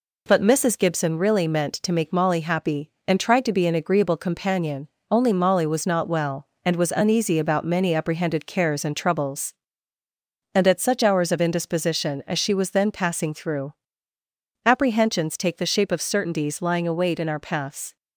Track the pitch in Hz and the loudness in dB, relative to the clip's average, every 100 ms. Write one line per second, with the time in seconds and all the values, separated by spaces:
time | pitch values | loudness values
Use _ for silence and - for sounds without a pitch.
0 | _ _ - 202 202 277 254 - 185 - | _ _ 2 4 6 4 2 2 0 0
1 | 170 160 196 214 160 156 147 - - 170 | -2 0 0 2 0 -2 -2 -6 -2 -2
2 | 156 175 185 170 160 160 - 147 151 _ | 0 0 2 0 -2 -2 -2 -4 -6 _
3 | - 190 - 247 254 185 175 165 156 196 | -2 0 4 2 2 0 2 0 2 2
4 | 185 165 185 170 202 190 160 139 151 _ | 2 0 -2 -4 -2 -2 -2 -6 -12 _
5 | _ 220 254 185 180 190 156 156 185 165 | _ 2 2 2 2 2 0 -2 0 -2
6 | 160 165 147 139 - _ 180 175 170 - | 0 -2 -2 -6 -12 _ -2 0 0 2
7 | 214 226 214 160 156 151 165 175 190 156 | 2 2 2 0 2 0 0 0 2 0
8 | 160 165 175 160 - - 165 147 156 147 | -2 -2 -2 -2 -4 -2 0 0 -4 -2
9 | 180 156 143 139 - _ _ _ _ _ | -2 -2 -4 -6 -10 _ _ _ _ _
10 | _ _ _ _ _ 196 185 180 - 254 | _ _ _ _ _ 2 4 2 0 2
11 | 220 190 170 160 170 170 - 165 165 156 | 2 2 0 0 0 0 -2 -2 -2 -2
12 | 156 139 - - - 196 190 - 208 - | -4 -6 -6 -4 0 0 0 0 0 0
13 | 175 - 156 156 170 147 139 - _ _ | -4 -2 -6 -6 -6 -4 -6 -12 _ _
14 | _ _ _ _ _ _ 226 247 269 220 | _ _ _ _ _ _ 2 4 2 2
15 | 220 185 156 - 180 - 175 - 202 175 | 2 0 -4 -2 -4 -2 -2 0 0 -2
16 | - 202 180 160 147 - 175 175 170 165 | -2 -2 -2 -2 -2 -2 -2 -2 -2 0
17 | 180 165 160 151 - 156 139 - - _ | -2 -2 -4 -6 -4 -6 -6 -10 -14 _
18 | _ | _